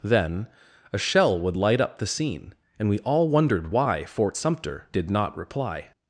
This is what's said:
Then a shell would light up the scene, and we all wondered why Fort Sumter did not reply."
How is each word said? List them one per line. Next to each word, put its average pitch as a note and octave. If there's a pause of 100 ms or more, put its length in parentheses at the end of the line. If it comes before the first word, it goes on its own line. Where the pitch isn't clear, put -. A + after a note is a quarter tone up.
Then G2+ (460)
a G#2+
shell A#2
would F2
light G#2+
up -
the G#2+
scene, G2+ (240)
and G#2+
we G2+
all D#3+
wondered B2+
why G#2+
Fort -
Sumter D2+
did F2+
not G2+
reply." F2+ (200)